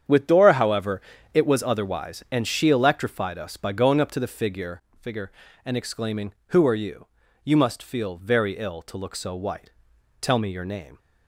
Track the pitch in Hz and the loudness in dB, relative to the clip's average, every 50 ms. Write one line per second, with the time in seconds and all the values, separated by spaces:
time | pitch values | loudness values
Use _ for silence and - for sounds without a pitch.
0 | _ - 143 139 139 - 165 180 202 202 156 127 117 107 104 101 92 101 98 92 | _ 4 2 2 4 4 6 8 8 8 8 6 2 2 2 0 -2 -4 -6 -6
1 | _ - - - _ _ - 165 143 143 139 123 110 123 117 107 104 95 92 78 | _ -20 -20 -20 _ _ 0 2 4 4 2 2 2 -2 -2 -2 -2 -4 -6 -8
2 | 71 80 85 - - _ 131 123 110 - - - 165 156 143 123 123 139 - - | -8 -12 -14 -18 -10 _ -4 -4 -2 -2 -2 0 2 4 4 6 4 2 2 2
3 | - 110 - - 98 92 85 85 78 82 - - - 101 101 101 120 135 139 147 | -6 -8 -6 -6 -6 -6 -6 -10 -12 -14 -12 -8 -8 -8 0 2 2 4 4 2
4 | 143 - - 139 123 117 - - 117 107 92 95 92 87 87 87 _ _ _ _ | 0 -2 -4 -6 -6 -6 -4 -6 -6 -4 -4 -6 -10 -10 -12 -14 _ _ _ _
5 | - 123 107 110 98 - _ - - - - _ _ 135 127 120 - - - - | -12 -10 -10 -10 -10 -12 _ -20 -20 -20 -20 _ _ -6 -6 -6 -6 -8 -8 -6
6 | 117 110 107 107 101 98 _ _ _ _ - 180 160 131 113 107 107 98 71 - | -6 -4 -4 -4 -6 -8 _ _ _ _ 2 4 4 4 2 0 -4 -8 -10 -14
7 | - _ _ _ _ _ _ _ _ 139 151 151 135 117 - - - - - 123 | -20 _ _ _ _ _ _ _ _ 2 4 4 4 2 0 -8 -14 -8 -6 -6
8 | 107 95 90 85 92 101 120 117 107 101 90 98 110 98 85 82 - - - 98 | -6 -6 -8 -10 -2 0 2 2 2 0 -4 -6 -8 -8 -8 -10 -14 -12 -10 -10
9 | 95 92 - - - 98 90 92 95 98 90 - _ _ _ _ _ _ _ _ | -10 -10 -10 -10 -8 -8 -8 -6 -6 -6 -6 -8 _ _ _ _ _ _ _ _
10 | _ _ _ _ - - 131 117 107 98 90 92 90 92 104 98 80 67 64 _ | _ _ _ _ -2 0 0 0 0 -4 -6 -8 -8 -8 -10 -10 -12 -18 -20 _
11 | _ _ _ _ _ | _ _ _ _ _